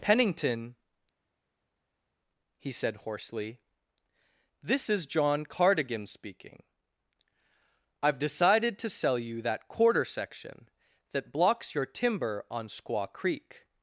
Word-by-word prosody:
"Pennington," 165 - +2 1.8
he 135 - -8
said 110 -3 0
hoarsely, 110 +1 -7 1.0
"this 265 +1 +2
is 200 -7 +1
John 145 0 +1
Cardigan 145 - +2
speaking. 100 -2 -11 1.4
I've 145 -2 +3
decided 195 - +4
to 225 - -1
sell 130 -9 +3
you 115 -1 -6
that 120 - -3
quarter 230 +1 +4
section - - -7 0.4
that - - -4
blocks - - +2
your - - 0
timber 200 - -2
on 115 -1 -6
Squaw - - -4
Creek." - - -5
145 Hz, 105 wpm, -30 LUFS, -, 1.8 s, decided